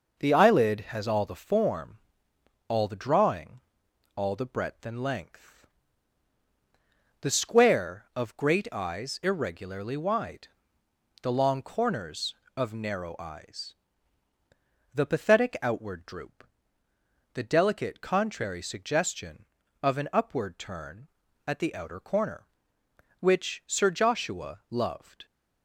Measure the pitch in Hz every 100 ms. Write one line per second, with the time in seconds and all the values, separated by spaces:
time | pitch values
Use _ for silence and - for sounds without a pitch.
0 | _ _ 143 143 214 180 110 104 - 113
1 | 107 107 101 - - 208 196 90 65 110
2 | _ _ _ _ _ _ _ 113 107 101
3 | 120 165 208 92 76 123 _ _ _ _
4 | _ - 101 101 127 - 85 _ 117 117
5 | 131 120 - - - _ _ _ _ _
6 | _ _ _ _ _ _ _ _ _ _
7 | _ _ 143 - - 233 240 135 85 95
8 | _ - 120 - 143 180 - 110 87 87
9 | 127 - 185 190 117 85 92 98 104 143
10 | 175 220 139 - - _ _ _ _ _
11 | _ _ 127 123 135 135 - - 240 139
12 | 82 - - - _ - 123 110 107 98
13 | 85 - 82 78 - - - _ _ _
14 | _ _ _ _ _ _ _ _ _ 131
15 | 143 160 - 214 247 - 123 110 107 90
16 | - 90 69 _ - _ _ _ _ _
17 | _ _ _ - 110 156 196 - 113 -
18 | - 185 220 - 104 87 - 104 - 151
19 | 175 - 87 78 _ _ _ _ 139 135
20 | 143 202 226 143 98 - - 87 71 95
21 | 139 _ _ _ - 147 170 92 82 90
22 | - 202 208 - _ _ _ _ _ _
23 | _ _ 180 185 - - _ - 196 170
24 | 226 233 - 90 71 - _ 120 104 73
25 | - _ - _ _ _